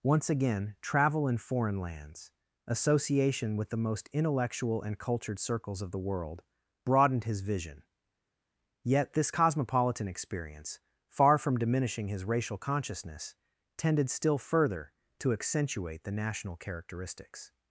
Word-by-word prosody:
Once 150 +4 +3
again, 110 -8 0
travel 150 0 +3
in 120 -2 +1
foreign 110 -4 -1
lands, 80 -4 -11 0.3
association 135 -3 +2
with 105 -1 -3
the 115 - -4
most 110 -1 -2
intellectual 125 -6 0
and 105 -1 -6
cultured 115 -4 -3
circles 105 -3 -3
of 100 -4 -7
the 95 0 -5
world, 85 -4 -5 0.4
broadened 130 -2 +5
his 110 -4 -2
vision; 90 -7 -5 1.0
yet 135 +3 +2
this 155 -1 +2
cosmopolitan 130 - +2
experience, 80 -5 -8 0.3
far 145 +2 +7
from 140 -5 0
diminishing 115 -3 0
his 95 -2 -5
racial 115 -2 -1
consciousness, 105 - -5 0.4
tended 155 -5 +2
still 150 0 +2
further 115 - +1 0.3
to 130 - +1
accentuate 105 - -2
the 100 - -8
national 105 -3 -4
characteristics. 90 0 -10
115 Hz, 130 wpm, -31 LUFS, 100-140 Hz, 1.0 s, far